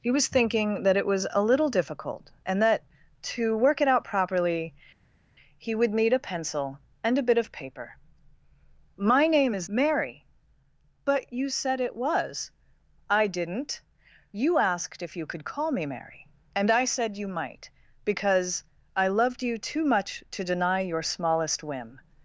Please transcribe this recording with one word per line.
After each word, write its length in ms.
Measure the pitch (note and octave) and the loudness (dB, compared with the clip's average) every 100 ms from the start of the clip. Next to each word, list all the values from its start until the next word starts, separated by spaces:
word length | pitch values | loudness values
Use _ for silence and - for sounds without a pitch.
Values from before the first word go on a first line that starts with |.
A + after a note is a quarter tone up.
He 60 | A#3+ | 2
was 200 | C4+ - | 0 2
thinking 520 | C4 A#3 A3 G#3 G3 | 2 2 0 0 2
that 140 | F#3+ F#3+ | 2 2
it 80 | |
was 220 | G3 G3 F#3+ | 2 0 0
a 120 | G3+ | 0
little 260 | G#3 C4 D#4 | 4 4 4
difficult 640 | G3 E3 D3+ C#3+ A2+ - - | 2 -2 -6 -8 -8 -12 -10
and 200 | - F#3+ | -2 2
that, 200 | A3 G#3+ _ _ - _ - - | 4 2 _ _ -20 _ -10 -2
to 180 | A3+ | 0
work 260 | A3 C4 D4+ | 4 2 4
it 60 | C#4 | 4
out 160 | B3+ | 2
properly, 720 | - G3+ F#3 F#3 F3 E3 E3 - - _ _ _ _ _ - _ | 2 -2 2 2 2 0 -4 -12 -20 _ _ _ _ _ -20 _
he 160 | - | -6
would 180 | A3 A#3 | 0 2
need 220 | G#3+ A3 | 4 4
a 60 | B3+ | 2
pencil 580 | - F3 D#3+ D3+ C#3 C3+ _ _ | 0 -6 -4 -4 -4 -8 _ _
and 140 | A3+ B3+ | 0 2
a 80 | |
bit 140 | A#3+ A#3 | 4 2
of 120 | A3 | 2
paper. 460 | - C3+ - A#2 - - - - - _ _ - - _ | -10 -14 -12 -16 -16 -20 -20 -20 -20 _ _ -20 -20 _
"My 320 | - G3+ B3+ D#4+ | -2 2 4 6
name 280 | D#4 C4+ | 4 4
is 160 | G3 F3 | 0 -4
Mary!" 580 | G#3+ D4 C#4+ C3+ A#2+ _ _ _ _ _ _ _ _ | 0 0 0 -2 -10 _ _ _ _ _ _ _ _
"But 260 | - C#4 - | -2 -2 -2
you 200 | B3 C4+ | -6 -4
said 320 | - C4 C4 | -4 -2 -2
it 120 | B3 | -4
was." 580 | - C4 D4 C3+ C#3 - _ _ _ _ _ _ | -4 -2 -2 -2 -8 -12 _ _ _ _ _ _
"I 180 | G#3 G#3+ | 0 0
didn't. 540 | F3+ E3+ G3 D4 - _ _ _ - _ | -2 -4 -4 -6 -12 _ _ _ -20 _
You 260 | G3+ C#4+ E4+ | -2 0 2
asked 440 | G3+ F3 - - | 2 0 -6 -10
if 120 | E3+ | -10
you 120 | F3+ D#3 | -8 -8
could 180 | D#3+ | -8
call 280 | - - D#4+ | -8 -4 -2
me 120 | A#3 | -2
Mary, 420 | - B2+ - - - _ _ | -4 -8 -12 -20 -20 _ _
and 160 | - G3+ | -2 2
I 160 | A3+ B3+ | 2 2
said 320 | - A3+ G3+ | -2 -4 -4
you 100 | G3+ | -6
might, 420 | F3+ C3+ - - _ - _ - | -6 -6 -10 -20 _ -20 _ -4
because 580 | G3+ G3+ F#3 F#3 - - _ _ - | 0 2 2 2 -6 -10 _ _ 0
I 120 | F#3+ | 0
loved 340 | G3 B3 B3 | 2 0 0
you 160 | B3 A3+ | -4 -4
too 260 | - D4+ | -6 -2
much 400 | D4+ A3 F#3+ - - | 2 0 0 -12 -12
to 180 | - F3+ | -8 -4
deny 320 | F3+ F3+ F#3+ | 0 0 0
your 220 | F#3+ E3 | -2 -4
smallest 600 | D#3+ - E3+ E3 D#3 - | -4 -2 0 0 0 -4
whim. 380 | D3+ C3+ A#2 C3+ _ - | -6 -8 -10 -16 _ -20